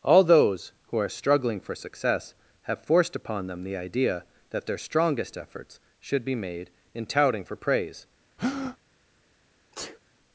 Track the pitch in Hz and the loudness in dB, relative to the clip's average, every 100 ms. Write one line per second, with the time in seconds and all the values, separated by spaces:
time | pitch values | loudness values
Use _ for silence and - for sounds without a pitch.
0 | 123 175 165 165 117 95 - _ _ 113 | 8 6 8 6 6 0 -10 _ _ -2
1 | 101 - 139 143 123 104 - 90 - - | -2 -2 2 2 2 -4 -8 -10 -10 -4
2 | 127 98 - _ _ _ - 110 - 170 | 0 0 -4 _ _ _ -6 -6 2 2
3 | 165 - - 107 92 90 95 95 90 110 | 4 -4 -4 -4 -4 -6 -6 -6 -4 0
4 | 123 90 - _ _ 107 - 98 - 156 | 0 0 -6 _ _ -6 -4 -8 -2 0
5 | 165 127 98 90 76 - - - _ _ | 2 0 -4 -8 -12 -16 -18 -20 _ _
6 | - 139 120 123 92 87 90 _ _ 117 | -4 -4 -2 -4 -4 -8 -10 _ _ -10
7 | 110 143 143 110 90 104 - 127 85 - | -4 0 0 0 -8 -6 -2 -2 -2 -10
8 | - _ _ - 262 277 262 - _ _ | -20 _ _ -6 -4 -4 -10 -12 _ _
9 | _ _ _ _ _ _ _ - - - | _ _ _ _ _ _ _ -14 -14 -16
10 | _ _ _ | _ _ _